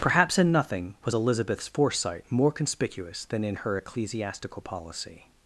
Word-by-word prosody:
Perhaps 180 Hz, +2 st, +6 dB
in 175 Hz, -2 st, +7 dB
nothing 100 Hz, -, +1 dB
was 120 Hz, -, +1 dB
Elizabeth's 115 Hz, 0 st, +1 dB
foresight 125 Hz, -11 st, +1 dB
more 135 Hz, +5 st, +4 dB
conspicuous 125 Hz, -, -3 dB
than 115 Hz, -2 st, -3 dB
in 105 Hz, -2 st, -2 dB
her 100 Hz, -, -2 dB
ecclesiastical 105 Hz, -1 st, -6 dB
policy. -, -, -10 dB
115 Hz, 145 wpm, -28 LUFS, 100-145 Hz, -, in